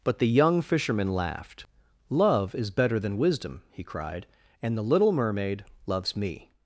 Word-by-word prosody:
But 125 - 0
the 120 - +3
young 155 +8 +5
Fisherman 115 - 0
laughed. 90 -3 -6 0.4
"Love 100 -1 +3
is 115 -5 -4
better 115 +2 +2
than 105 0 -4
Wisdom," 165 -3 0
he - - -13
cried," - - -9 0.4
and 115 0 -2
the 110 - -3
little 195 - +4
Mermaid 100 - -2 0.2
loves 95 -1 -2
me." 100 -5 -6
110 Hz, 160 wpm, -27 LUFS, 100-135 Hz, 0.4 s, young